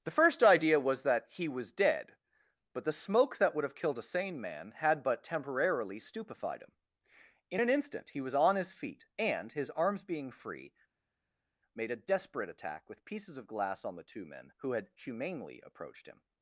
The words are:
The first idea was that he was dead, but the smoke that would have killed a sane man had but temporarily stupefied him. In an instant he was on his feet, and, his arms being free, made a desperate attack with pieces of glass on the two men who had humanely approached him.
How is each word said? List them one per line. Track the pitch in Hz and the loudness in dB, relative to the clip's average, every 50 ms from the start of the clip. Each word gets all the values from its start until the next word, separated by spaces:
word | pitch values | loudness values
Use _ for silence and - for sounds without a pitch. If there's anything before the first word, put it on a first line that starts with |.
| _ | _
The | 165 | 0
first | - - 320 339 - - | 4 6 6 6 6 8
idea | 240 208 185 156 156 160 156 147 | 8 8 8 8 8 6 6 6
was | 127 135 135 127 - | 6 2 0 2 2
that | 139 123 113 - _ | 2 2 2 2 _
he | - - 175 | -8 -6 -4
was | 156 127 127 117 - | -4 -2 -4 -6 -6
dead, | _ - 196 165 101 67 60 - - _ _ _ _ _ _ _ _ _ _ _ _ | _ 2 4 4 4 2 -4 -10 -18 _ _ _ _ _ _ _ _ _ _ _ _
but | 127 - | -4 -4
the | 156 151 - | -2 -4 -4
smoke | - - 196 233 277 269 - | -4 2 4 4 4 4 4
that | - 202 165 - | 2 2 2 2
would | 151 139 | 0 -4
have | 135 - | -4 -4
killed | - - 156 139 120 | -2 -2 -2 -2 -2
a | 110 | -6
sane | - - 180 196 196 175 135 | -4 -4 -4 -4 -4 -6 -8
man | 104 90 78 73 82 104 110 | -8 -8 -8 -8 -10 -12 -10
had | - 156 156 160 147 120 | 0 2 2 2 2 2
but | 135 120 - - | 0 -2 -2 -4
temporarily | - 165 156 131 139 131 127 151 185 170 127 110 92 98 110 | -6 -6 -6 -4 -4 -2 0 2 2 2 0 -2 -6 -8 -10
stupefied | - - - 220 220 - 127 - - 87 69 60 - | -12 -10 -10 -10 -10 -10 -10 -6 -6 -6 -6 -6 -12
him. | - _ _ _ _ _ _ _ _ _ - - _ _ _ _ _ | -20 _ _ _ _ _ _ _ _ _ -20 -20 _ _ _ _ _
In | 170 190 | -2 0
an | 240 240 | 2 2
instant | 262 294 277 - - - - - | 2 2 0 -4 -10 -10 -10 -8
he | - 143 | -8 -6
was | 131 131 123 | -6 0 2
on | 139 151 180 196 | 4 4 6 4
his | 196 175 - | 2 -2 -4
feet, | - - - 107 - _ - _ _ | -8 -10 -10 -10 -10 _ -20 _ _
and, | - 220 202 117 85 92 117 | -4 -2 -2 -2 -2 -6 -6
his | - 147 135 - | -6 -6 -6 -4
arms | - 156 165 196 208 190 - | -2 0 0 0 0 -4 -6
being | - 170 151 139 131 | -6 -6 -6 -6 -10
free, | - - - 110 82 65 67 - _ _ _ _ _ _ _ _ _ _ _ _ _ _ _ _ _ _ _ _ _ | -12 -12 -10 -10 -10 -10 -12 -18 _ _ _ _ _ _ _ _ _ _ _ _ _ _ _ _ _ _ _ _ _
made | 113 113 110 | -8 -6 -6
a | 120 | -6
desperate | 110 _ - 190 185 - - - 131 104 85 | -8 _ -2 -2 -2 -2 -6 -6 -6 -6 -6
attack | 82 - - 85 78 80 _ - | -8 -10 -10 -10 -10 -10 _ -16
with | - _ _ | -18 _ _
pieces | - 208 214 202 - 147 | -10 -10 -10 -10 -12 -14
of | 135 110 | -14 -14
glass | 95 110 104 101 98 95 - - | -8 -4 -4 -2 -2 -4 -6 -8
on | 107 90 | -10 -10
the | 85 | -10
two | 78 - - - 90 | -16 -14 -14 -14 -14
men | 76 71 64 62 69 _ _ | -12 -14 -18 -18 -20 _ _
who | - 135 | -6 -4
had | 123 110 98 _ _ | -4 -4 -6 _ _
humanely | _ - 135 120 113 135 180 185 139 95 73 62 60 | _ -12 -10 -8 -8 -6 -8 -8 -8 -10 -12 -14 -16
approached | - - _ - 85 64 - - - | -20 -20 _ -16 -16 -14 -14 -18 -20
him. | - - _ _ _ _ _ | -20 -20 _ _ _ _ _